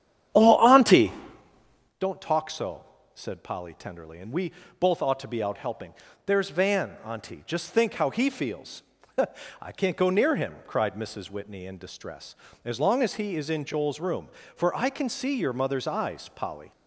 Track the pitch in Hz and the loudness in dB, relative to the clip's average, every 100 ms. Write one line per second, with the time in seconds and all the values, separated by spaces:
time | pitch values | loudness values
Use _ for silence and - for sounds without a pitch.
0 | _ _ _ 220 226 - 240 269 247 165 | _ _ _ 6 8 8 10 8 10 6
1 | 101 - - - _ _ _ _ _ _ | 6 -2 -16 -20 _ _ _ _ _ _
2 | 190 170 - 156 147 - 101 82 - _ | -4 -4 0 0 0 -6 -6 -8 -18 _
3 | _ - - 90 - 95 87 80 101 87 | _ -14 -10 -10 -8 -8 -8 -12 -12 -12
4 | 80 82 98 147 185 - - _ 185 170 | -14 -14 -8 -6 -6 -10 -20 _ 0 2
5 | 139 135 113 117 104 101 131 - 87 - | 0 -2 -4 -2 -2 -4 -8 -8 -12 -16
6 | - - - 202 160 151 190 202 113 - | -20 -12 0 0 0 0 2 2 -2 -8
7 | 110 113 - 95 - 170 - 220 233 - | -10 -10 -10 -14 -6 -6 0 0 0 0
8 | 147 165 269 - 120 82 - - _ _ | 0 2 -2 0 -4 -4 -12 -18 _ _
9 | - - - - - - - - 190 - | -6 -2 -2 -4 -18 -14 -14 -2 -2 2
10 | 185 190 294 247 110 73 - 131 107 98 | 4 4 4 2 -2 -6 -4 0 0 -2
11 | 110 104 92 101 104 98 92 95 92 - | -8 -8 -8 -10 -8 -10 -10 -10 -14 -12
12 | 92 73 - - - - 123 113 160 254 | -12 -12 -18 -20 -20 -12 -8 0 2 2
13 | 254 - 208 165 143 156 139 151 147 139 | 0 -2 -4 -4 -2 -4 -2 -2 -2 -2
14 | 180 123 73 - - - 175 - 254 - | -4 -4 -6 -20 -20 -2 0 2 -2 -2
15 | 262 - 262 269 147 123 135 135 151 180 | -6 -2 -4 0 -2 0 0 0 -2 -4
16 | 160 78 - - 95 76 80 _ | -4 -6 -14 -6 -6 -6 -16 _